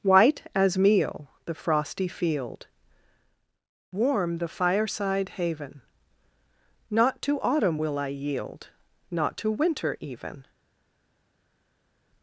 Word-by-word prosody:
White 205 +9 +6
as 195 -1 +3
meal 195 -7 +3 0.2
the 165 - -4
frosty 155 +3 -1
field 155 -9 -3 1.3
Warm 190 -5 0
the 170 - -2
fireside 195 +2 0
haven 150 -6 -5 1.1
Not 230 +4 +3
to 285 0 0
autumn 210 - +2
will 150 -2 -2
I 140 - -2
yield, 140 0 -6 0.4
Not 165 -3 -1
to 215 -1 0
winter 285 - 0
even! 135 +1 -10
180 Hz, 100 wpm, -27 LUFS, 150-210 Hz, 1.3 s, White